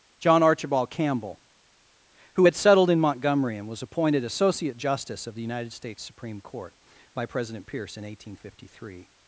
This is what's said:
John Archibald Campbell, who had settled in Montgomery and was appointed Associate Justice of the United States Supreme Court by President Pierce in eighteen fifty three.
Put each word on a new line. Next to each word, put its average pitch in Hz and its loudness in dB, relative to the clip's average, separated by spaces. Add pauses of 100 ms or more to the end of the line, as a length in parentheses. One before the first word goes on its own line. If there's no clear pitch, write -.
(180)
John 165 4
Archibald 143 2
Campbell, 123 -4 (960)
who 185 6
had 175 8
settled 190 6
in 170 4
Montgomery 139 0
and 101 -10
was 110 -10
appointed 147 0
Associate 151 -2
Justice 131 -6
of 110 -12
the 113 -8
United 117 -6
States - -14
Supreme - -12
Court 98 -14 (380)
by 120 -4
President 113 -8
Pierce 110 -10
in 104 -12
eighteen 104 -14
fifty - -18
three. 92 -18 (160)